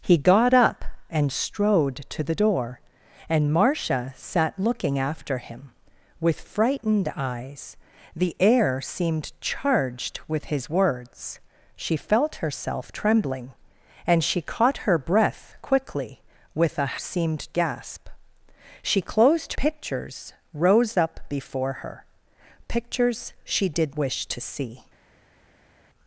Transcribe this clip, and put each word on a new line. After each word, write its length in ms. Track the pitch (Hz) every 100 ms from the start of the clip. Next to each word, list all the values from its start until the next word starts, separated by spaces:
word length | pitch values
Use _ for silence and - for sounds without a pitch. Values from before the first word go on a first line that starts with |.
He 160 | - 165
got 360 | 156 202 240
up 300 | 254 220 - - - -
and 220 | 156 143
strode 640 | - - - 208 202 139 123 -
to 140 | -
the 120 | 147
door, 460 | 160 214 160 120 127 - _ _ - -
and 240 | 160 147
Marcia 600 | 160 220 302 - 131 127
sat 420 | - - 175 160 -
looking 400 | 202 240 151 139
after 420 | 135 156 - 127
him 320 | - 120 139 _ _ _ _ _
with 180 | 165 156
frightened 720 | - - 233 277 214 214 160 -
eyes. 580 | 135 120 131 143 - - - - -
The 200 | - 175 -
air 420 | 190 254 160 131
seemed 520 | - - 170 160 - -
charged 800 | - - 277 220 131 123 - - -
with 180 | 156
his 240 | - 147 -
words. 680 | 170 185 123 123 - - - - _ _
She 220 | - - 156
felt 400 | - 220 302 -
herself 560 | 156 - - 131 -
trembling, 600 | - 208 220 151 131 127 - - _ _ - -
and 160 | 170
she 180 | 151 180
caught 480 | - - 240 - -
her 80 | 165
breath 600 | 135 202 165 - - -
quickly 600 | - 269 - 147 117 117 _ _ _
with 240 | 156 160 -
a 180 | 135 -
seemed 520 | - 180 165 156 -
gasp. 560 | 170 160 123 - - - - - _ - - - -
She 180 | - 196
closed 520 | - - 240 330 - -
pictures 760 | 294 - - 127 135 - - - _
rose 420 | 147 175 214 226 -
up 240 | 165 - -
before 460 | 143 - 135 131
her, 320 | 131 - - _ _ _ _ - - -
pictures 680 | 233 - - 247 226 - -
she 240 | - - 190
did 280 | 151 156 151
wish 300 | 139 - -
to 140 | -
see. 440 | - - 123 120 _ _ _ _ _ _ _ _ _ _ _ _